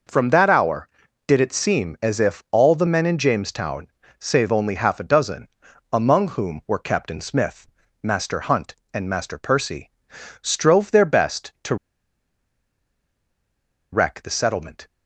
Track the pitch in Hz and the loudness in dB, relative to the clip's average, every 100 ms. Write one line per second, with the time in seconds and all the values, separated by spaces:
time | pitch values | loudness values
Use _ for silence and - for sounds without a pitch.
0 | _ 143 123 160 196 160 85 73 - _ | _ -2 2 4 4 4 2 -4 -10 _
1 | _ _ - 135 131 - - 180 87 - | _ _ 0 2 2 -2 -2 0 -2 -4
2 | 113 107 104 - _ 110 139 160 175 165 | -4 2 0 0 _ 4 4 4 2 2
3 | 170 170 139 110 98 - 82 69 85 _ | 0 0 0 0 -4 -6 -6 -8 -12 _
4 | _ _ - 143 107 110 104 95 110 - | _ _ 0 0 2 0 0 0 -2 -2
5 | 90 151 131 80 - _ _ _ _ 113 | 2 2 2 -10 -14 _ _ _ _ 0
6 | 120 160 202 - 95 78 - 101 - 92 | 2 2 2 -4 -6 -8 -6 -6 -2 -4
7 | - 80 - 139 87 - _ _ _ _ | -4 -12 -4 -2 -4 -6 _ _ _ _
8 | 110 98 - 87 - 120 - - _ 107 | -4 -4 -4 -8 -2 -2 -2 -20 _ -8
9 | 95 92 - 78 - 135 - 78 - _ | -4 -6 -6 -12 -2 -2 -2 -12 -14 _
10 | _ - - - - - 156 185 202 214 | _ -20 -20 -14 -8 0 4 2 4 2
11 | 180 131 78 - - _ - 113 _ _ | 4 2 0 -6 -14 _ -6 -6 _ _
12 | _ _ _ _ _ _ _ _ _ _ | _ _ _ _ _ _ _ _ _ _
13 | _ _ _ _ _ _ _ _ _ 104 | _ _ _ _ _ _ _ _ _ -2
14 | 82 - - - 117 101 78 - - _ | -2 -4 -12 -4 -2 -4 -10 -20 -20 _